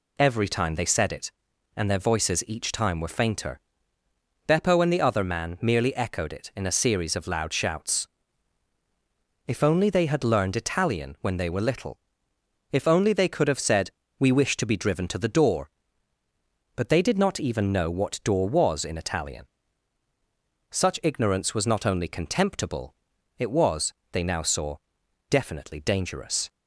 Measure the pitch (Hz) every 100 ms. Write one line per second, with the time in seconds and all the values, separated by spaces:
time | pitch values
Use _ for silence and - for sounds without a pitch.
0 | _ - 139 117 101 - 82 80 87 -
1 | 101 76 - _ _ _ _ - 104 98
2 | 117 113 - 87 - 117 - - 107 82
3 | 82 - 113 101 78 62 _ _ _ _
4 | _ _ _ _ - 156 180 175 170 175
5 | 143 110 92 85 82 87 113 117 123 123
6 | 120 - 78 69 - - 95 - 127 98
7 | 82 90 87 82 80 - 98 78 - -
8 | - _ _ _ _ _ _ _ _ _
9 | _ _ _ _ - 127 151 170 202 185
10 | 160 147 120 110 95 113 - - 180 92
11 | 69 - 98 90 87 90 113 120 78 -
12 | _ _ _ _ _ _ _ 139 - 170
13 | 208 196 185 - 143 135 - 104 95 _
14 | _ _ 135 131 131 - 110 104 104 90
15 | 90 95 110 165 139 80 69 _ _ _
16 | _ _ _ _ _ _ _ - 113 160
17 | 185 196 196 - 147 110 98 98 82 87
18 | 101 - - 95 95 156 127 78 78 80
19 | - 87 71 60 62 _ _ _ _ _
20 | _ _ _ _ _ _ _ - 185 -
21 | 165 - 107 95 92 113 101 107 107 92
22 | 85 - 82 - 196 - 87 76 64 _
23 | _ _ _ _ 120 143 139 78 - _
24 | _ 92 87 85 82 - 73 71 _ _
25 | _ _ _ 139 - 76 - 76 76 98
26 | 90 69 - - - _